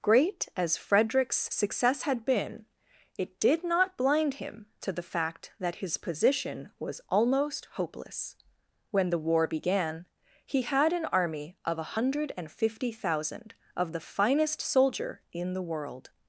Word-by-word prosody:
Great 260 - +4
as 175 -3 +2
Frederick's 225 +5 +3
success 245 +6 +2
had 260 -7 -1
been, 225 -3 -1 0.5
it - - -5
did 330 +3 +4
not 370 +2 +2
blind 285 +2 +3
him 215 -5 -10
to 190 - -3
the 175 - -4
fact 165 -1 -4
that 175 -2 -2
his 185 -5 -2
position 210 - 0
was - - -6
almost 270 +6 +2
hopeless. - - -5 0.6
When 190 -3 +3
the 170 - +2
war 160 0 +2
began, 165 0 -1 0.4
he 270 -2 +1
had 285 +6 +3
an 340 -2 -1
army 170 - -1
of 165 -1 -1
a 160 - -6
hundred 270 +6 0
and 160 -3 -7
fifty 225 +5 -1
thousand 185 +1 -3 0.2
of 180 -2 -1
the 165 - -4
finest 290 - +2
soldier 270 - +2
in 175 +1 -4
the 185 - -3
world. 155 -7 -6
215 Hz, 150 wpm, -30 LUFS, 170-270 Hz, 0.6 s, Great